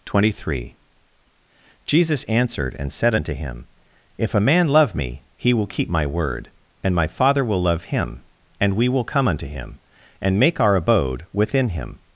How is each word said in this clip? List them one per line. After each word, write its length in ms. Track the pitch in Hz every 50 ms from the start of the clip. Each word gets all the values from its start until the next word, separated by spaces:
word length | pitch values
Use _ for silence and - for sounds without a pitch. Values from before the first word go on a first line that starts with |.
| _
Twenty 400 | - - 101 104 110 104 - -
three 320 | 82 73 64 58 60 - _ _ _ _ _ _ _ _ _ _ _ _ _ _ _ _ _ _ - _ _ _
Jesus 380 | - 143 165 175 165 156 135 -
answered 500 | - 110 117 123 120 - - 67 64 - -
and 120 | 71 73
said 240 | - - 113 120 110
unto 180 | - - 80 73
him, 320 | 69 76 65 60 58 - - _ _ _ _ _ _ _ _ _
If 180 | - 107 110 -
a 40 | 104
man 280 | 101 127 156 180 175
love 280 | 147 139 156 151 113 90
Me, 280 | 78 67 62 60 62 _ _ _
he 180 | _ - 123 123
will 140 | 113 104
keep 220 | 101 - - 135 -
My 180 | 87 80 76
word: 420 | 71 73 87 82 69 60 57 53 - _ _ _ _ _ _ -
and 120 | 95 92
My 120 | 87 80
Father 380 | 78 - - - 139 139 139 131
will 160 | 113 104 92
love 240 | 90 87 85 82 -
him, 380 | - 143 123 82 58 57 64 - _ _ _ _ _ _ _
and 160 | 101 101 95
We 140 | 104 120 123
will 140 | 127 131 113
come 240 | - - 143 131
unto 180 | 110 82 73 71
him, 340 | 69 71 67 57 52 55 - _ _ _ _ - - _ _
and 200 | - 98 95 101
make 200 | 123 165 - -
our 160 | 123 104 98
abode 500 | 95 85 107 117 95 71 65 65 64 78 _ -
within 360 | 98 107 - - 135 131 113
him. 300 | 85 80 58 52 50 - _ _ _